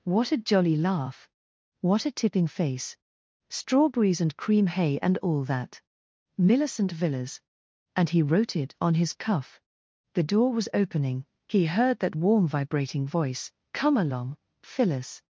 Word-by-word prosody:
What 215 - +1
a 310 - +3
jolly 190 -7 +3
laugh! 155 -5 -2 0.5
What 200 +9 +2
a - - -2
tipping 190 -9 +1
face 140 -6 -4 0.5
strawberries 250 - +2
and 160 -4 0
cream, 210 -1 +3
hay, 175 -6 0
and 185 +1 +1
all 160 -7 -1
that! 130 -2 -5 0.6
Millicent 215 0 +3
Villas!' 145 -7 -4 0.5
And 180 -3 +2
he 170 0 +3
wrote 185 +10 +1
it 145 -4 -3
on 170 -1 +3
his 165 -1 +1
cuff. 185 -12 -4 0.5
The 175 - +1
door 220 +11 +2
was 225 -3 -2
opening; 140 -9 -1 0.2
he 195 -6 +2
heard 245 +9 +2
that 185 -3 -2
warm 190 +3 +4
vibrating 140 -1 -2
voice: 140 -3 -3 0.2
"Come 295 +1 +2
along, 135 - -2 0.3
Phyllis!" 155 - -2
175 Hz, 145 wpm, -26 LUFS, 145-210 Hz, 0.6 s, warm